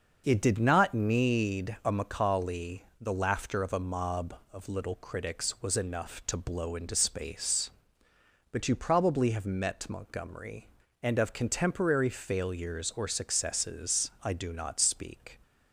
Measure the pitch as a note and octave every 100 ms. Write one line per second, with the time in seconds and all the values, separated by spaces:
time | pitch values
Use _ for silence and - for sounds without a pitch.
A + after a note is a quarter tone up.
0 | _ _ C#3+ A2+ B2+ G#2 A#2 E3 G3 A#2
1 | G#2+ A#2+ B2+ A#2 G#2 G2 F#2 G#2+ - G2+
2 | G2+ - G2+ F#2+ F2+ F2 F2 G2 - _
3 | G#2+ F#2+ F#2+ G2 - G2+ F#2+ F#2+ F#2 F2+
4 | F2+ F2+ F2 - _ F#2+ - F#2+ F2 F2+
5 | - G2 E2 - - - G2 G2 F#2 F2
6 | - - - F2 - F2 E2+ E2+ E2+ F2
7 | - - D2+ - - - - - _ _
8 | _ _ _ _ _ A#2+ - - - E3+
9 | F3+ C3+ B2 A2 G2 F#2 F#2+ - - F#2+
10 | G2 F2+ F2 E2+ G#2+ G#2+ - _ _ _
11 | A#2+ A#2 A2 - A#2+ - F3 - F3 C#3+
12 | B2+ - - F#2+ F2+ F2+ E2+ E2 E2 -
13 | G2+ - - - E2 - - E2 E2 -
14 | - - A2 F2 F2 E2 D#2 - - -
15 | - - - - _ _ _